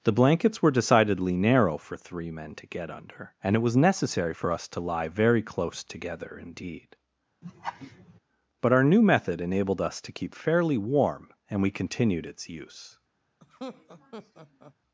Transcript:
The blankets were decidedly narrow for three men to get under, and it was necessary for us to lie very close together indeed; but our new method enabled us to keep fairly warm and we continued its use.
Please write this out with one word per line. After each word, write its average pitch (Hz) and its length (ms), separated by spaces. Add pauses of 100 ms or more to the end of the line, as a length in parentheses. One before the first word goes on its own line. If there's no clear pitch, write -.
The 117 80
blankets 135 520
were 160 80
decidedly 104 680
narrow 101 400
for - 180
three 85 360
men 78 240
to - 100
get 82 240
under, - 540
and 98 120
it 110 60
was 117 160
necessary 131 560
for - 180
us 85 200
to - 100
lie 82 300
very 110 320
close - 420
together 82 580
indeed; - 540 (1700)
but 117 100
our 131 140
new 190 180
method 113 380
enabled 95 400
us - 200
to - 120
keep - 200
fairly 160 440
warm 107 560 (180)
and 101 100
we 98 120
continued 92 520
its - 240
use. - 500 (1900)